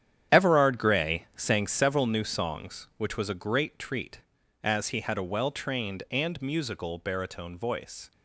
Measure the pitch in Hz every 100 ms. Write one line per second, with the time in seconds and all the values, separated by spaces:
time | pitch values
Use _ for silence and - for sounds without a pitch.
0 | _ _ _ 160 190 151 139 120 107 98
1 | 78 82 - - - 107 101 - 139 143
2 | 123 110 104 - 85 76 - - - _
3 | 107 - 101 92 104 123 156 _ - 131
4 | - - _ _ _ _ 107 107 - 113
5 | 110 104 90 104 135 - - 127 104 95
6 | - 131 165 156 135 160 127 98 87 87
7 | - 92 92 - 87 87 117 101 - -
8 | - _